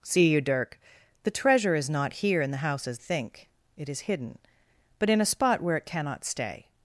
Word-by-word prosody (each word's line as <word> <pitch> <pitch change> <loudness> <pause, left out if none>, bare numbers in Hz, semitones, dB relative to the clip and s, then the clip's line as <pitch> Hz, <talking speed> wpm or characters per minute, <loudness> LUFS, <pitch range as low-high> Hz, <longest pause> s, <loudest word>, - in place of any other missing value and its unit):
"See 180 -2 +5
you, 150 -2 +4
Dirk, 130 -3 -2 0.4
the 215 - 0
treasure 245 -7 +4
is 145 -2 -1
not 140 -2 -1
here 195 -5 +1
in 135 -1 -1
the 135 - -4
house 140 -2 -3
as 120 -1 -6
think. 120 - -6 0.3
It 150 - -11
is 140 -2 -5
hidden, 130 - -5 0.6
but 215 0 +2
in 220 0 +5
a 210 - +3
spot 240 0 +3
where 170 -2 +1
it 155 - -5
cannot 155 -4 -5
stay. - - -5
155 Hz, 210 wpm, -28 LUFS, 140-200 Hz, 0.6 s, See